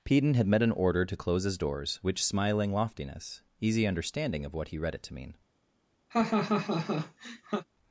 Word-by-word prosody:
Peden 145 +1 +5
had 115 -5 +4
met 105 +3 +5
an 115 - +5
order 90 -3 +2
to - - -7
close 90 +1 0
his 100 -2 -1
doors 70 -3 -3
which 95 0 -1
smiling 105 0 +2
loftiness, 105 -10 -4 0.2
easy 110 0 +3
understanding 85 -5 -2
of 70 - -11
what 80 -1 -5
he 80 - -8
read 80 0 -3
it - - -12
to - - -11
mean. 65 0 -13
95 Hz, 160 wpm, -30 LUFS, 80-110 Hz, 0.2 s, Peden